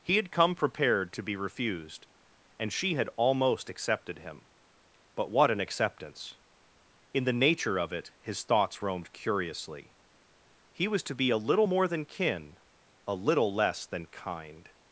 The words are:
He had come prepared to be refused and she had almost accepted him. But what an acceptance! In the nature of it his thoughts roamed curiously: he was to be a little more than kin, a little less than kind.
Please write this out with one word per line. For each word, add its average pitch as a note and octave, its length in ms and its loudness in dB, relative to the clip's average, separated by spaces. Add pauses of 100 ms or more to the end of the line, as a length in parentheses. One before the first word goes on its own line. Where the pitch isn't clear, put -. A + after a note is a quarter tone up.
He F#3 140 0
had G#3 160 0
come F3 240 6
prepared B2 580 2
to G#2+ 100 -6
be G2+ 120 -2
refused F#2+ 720 -6 (520)
and G#2+ 120 -2
she F#3+ 220 -2
had C3 220 0
almost C3 560 2
accepted F2+ 480 -4
him. D#2 260 -14 (720)
But F#2 160 -4
what C3 180 6
an G#2+ 100 2
acceptance! - 760 -4 (760)
In C3+ 120 0
the B2 100 2
nature A#2+ 460 2
of E2 120 -2
it E2+ 280 -8
his - 240 -8
thoughts G#2 400 2
roamed F#2 320 -4
curiously: E2 840 -4 (760)
he - 160 -4
was G#3+ 180 0
to C3+ 120 -8
be B2+ 140 2
a A2+ 80 4
little E3+ 300 2
more F#3 220 2
than E3 160 -2
kin, F2+ 540 -4 (480)
a G2+ 80 -2
little G#2+ 400 2
less G2+ 320 0
than E2+ 220 -8
kind. D#2+ 640 -12 (200)